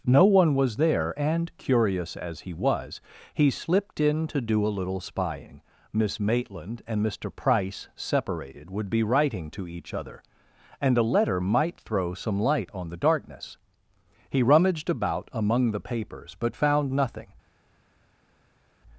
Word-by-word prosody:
No 135 +9 +8
one 185 -7 +6
was 130 -5 +1
there, 160 +1 +2
and, 165 +3 0
curious 100 -9 +1
as 85 -3 -7
he 90 - -8
was, - - -2 0.3
he 145 -2 +5
slipped 190 +6 -1
in 150 +1 +2
to 145 - -2
do 110 -3 +1
a 105 -1 -1
little 95 0 -3
spying, 85 -7 -6 0.3
Miss 110 -1 -1
Maitland 110 -2 -2
and 110 -2 -1
Mister 110 - -3
Price 100 -8 -1
separated 70 +5 -3
would 100 0 -4
be 115 0 +2
writing 115 - +1
to 95 -4 -7
each 85 -2 -11
other - - -8 0.6
and 130 -3 +3
a 120 - +5
letter 110 -5 +2
might 125 - +1
throw 95 -5 -2
some 100 +1 -3
light 125 - +1
on 90 -4 -7
the 85 - -8
darkness. - - -1 0.7
He 130 -2 +2
rummaged 160 +5 +5
about 170 - -1
among 115 +1 +1
the 105 - -3
papers 115 -5 -7
but 120 +1 -2
found 145 -2 +2
nothing. 135 -2 -2
115 Hz, 150 wpm, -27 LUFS, 95-145 Hz, 0.7 s, No